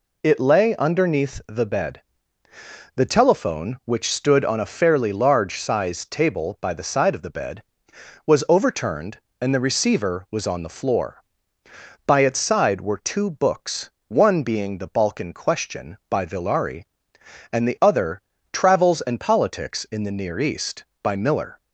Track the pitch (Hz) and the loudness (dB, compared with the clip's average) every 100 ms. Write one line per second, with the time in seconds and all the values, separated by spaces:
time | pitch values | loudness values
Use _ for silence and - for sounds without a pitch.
0 | _ _ 156 151 131 165 226 - 151 175 | _ _ 2 4 6 6 4 0 0 2
1 | 180 147 139 - - 110 110 104 76 - | 2 2 -2 -6 -10 -4 -2 -2 -4 -10
2 | _ _ _ _ _ - - - - - | _ _ _ _ _ -20 -20 -20 -12 -2
3 | 131 202 269 - 101 78 90 127 - 117 | 2 4 4 4 0 -4 -6 -8 -4 -4
4 | - - 147 139 - 110 101 - 170 147 | -2 -2 2 2 2 -2 -6 0 2 2
5 | 110 98 131 131 95 - - 110 95 87 | 0 2 2 2 0 -6 -4 -2 -2 -6
6 | - - 160 92 80 - 95 85 90 131 | -10 -2 -2 0 -8 -6 -6 -6 -4 0
7 | 180 113 82 80 65 95 _ _ _ - | 0 -2 -10 -10 -10 -12 _ _ _ -20
8 | - - - 147 - 175 262 - 113 76 | -20 -10 2 2 6 4 4 -2 -6 -6
9 | 87 - _ _ 131 135 131 - 240 214 | -10 -14 _ _ -2 0 0 0 0 0
10 | 101 90 95 110 98 87 82 - 135 113 | 0 -4 -6 -6 -4 -4 -8 -6 -2 0
11 | 64 - _ _ _ _ _ - - - | -2 -10 _ _ _ _ _ -20 -20 -8
12 | - 143 135 - - 214 131 98 95 101 | 2 4 4 0 0 2 2 0 -4 -6
13 | - - 208 151 131 - - - - _ | -4 -4 -4 0 -2 -2 -8 -10 -12 _
14 | _ 120 214 180 123 110 98 95 92 117 | _ 2 4 4 -2 -2 -4 -8 -4 0
15 | 107 - 90 - - 165 - - 67 98 | 0 -2 -12 -4 -2 -2 -6 -12 -14 -18
16 | _ 104 90 92 90 151 90 67 - _ | _ -4 -4 -6 -4 -4 -4 -10 -18 _
17 | _ _ - - - 117 117 - 202 139 | _ _ -20 -20 -6 -2 -2 4 4 4
18 | 85 92 _ _ _ - 185 185 180 160 | -2 -6 _ _ _ 2 4 6 4 2
19 | - 120 - 220 107 - 71 - - 107 | -2 -4 0 2 2 -4 -8 -8 -8 -6
20 | 104 98 92 85 147 80 - - _ _ | -4 -4 -6 -4 -4 -4 -10 -12 _ _
21 | 110 98 117 127 - - _ | -4 -2 0 -2 -4 -14 _